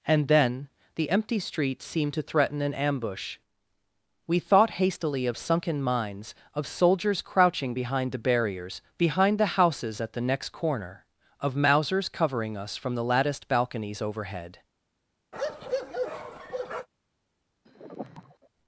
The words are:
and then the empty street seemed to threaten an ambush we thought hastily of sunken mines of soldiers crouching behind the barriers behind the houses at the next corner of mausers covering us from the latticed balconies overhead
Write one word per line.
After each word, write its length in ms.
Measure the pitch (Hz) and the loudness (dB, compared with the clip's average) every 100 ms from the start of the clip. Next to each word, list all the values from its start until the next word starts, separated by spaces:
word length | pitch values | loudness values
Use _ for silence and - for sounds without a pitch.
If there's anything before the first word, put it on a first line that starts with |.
and 220 | - 156 143 | 2 2 6
then 420 | 151 127 127 143 _ _ | 6 4 0 -10 _ _
the 140 | - 156 | -4 0
empty 300 | 208 214 226 | 0 2 -4
street 420 | - - 139 131 | -2 -2 -2 -2
seemed 320 | - 165 147 | -4 -2 0
to 60 | 156 | -2
threaten 400 | 151 156 139 147 | 0 2 2 2
an 120 | 143 | -2
ambush 640 | 135 147 139 107 95 - - _ _ _ _ _ _ _ _ - | 0 0 0 -4 -6 -10 -14 _ _ _ _ _ _ _ _ -2
we 120 | 170 | -2
thought 420 | - 196 220 - | 6 6 6 2
hastily 440 | 190 - 156 139 | 0 0 -2 0
of 120 | 123 117 | -2 -2
sunken 440 | - 170 175 147 | 0 0 2 -2
mines 520 | 135 123 107 101 107 - - | 0 0 -2 -6 -12 -18 -8
of 140 | 151 143 | -6 -6
soldiers 540 | - 180 185 208 196 | 4 4 4 0 -2
crouching 540 | - 190 180 - 131 | -2 4 4 4 -4
behind 380 | 120 120 135 127 | -4 -2 -2 -2
the 60 | 117 | -2
barriers 640 | 120 120 110 92 90 - _ _ | 2 2 2 -2 -10 -12 _ _
behind 420 | 170 156 196 208 | 0 4 2 4
the 200 | 202 - | 0 4
houses 420 | 175 - 117 107 | 2 2 -6 -4
at 120 | 113 | -6
the 100 | 120 | -2
next 280 | 123 135 - | 0 -2 -4
corner 560 | - 160 127 90 92 _ _ _ _ | -4 -2 -2 -6 -14 _ _ _ _
of 160 | 139 131 | -4 2
mausers 520 | 143 143 151 190 190 | 4 4 2 -2 -4
covering 480 | - 156 127 110 104 | -2 0 0 -4 -6
us 200 | 104 - | -8 -8
from 200 | 127 123 | -4 -4
the 80 | |
latticed 440 | 120 123 143 143 - | 0 2 2 -4 0
balconies 540 | 123 127 120 104 104 | 0 0 -4 -6 -4
overhead 580 | 107 107 92 92 87 90 _ _ _ _ _ _ _ - 605 - 508 523 - 494 - - - - - 508 - - - _ _ _ _ _ _ _ _ _ - - - - - _ _ _ | -6 -4 -8 -10 -12 -18 _ _ _ _ _ _ _ -8 -8 -8 -6 -6 -6 -6 -6 -8 -14 -16 -10 -10 -8 -10 -12 _ _ _ _ _ _ _ _ _ -18 -12 -14 -14 -20 _ _ _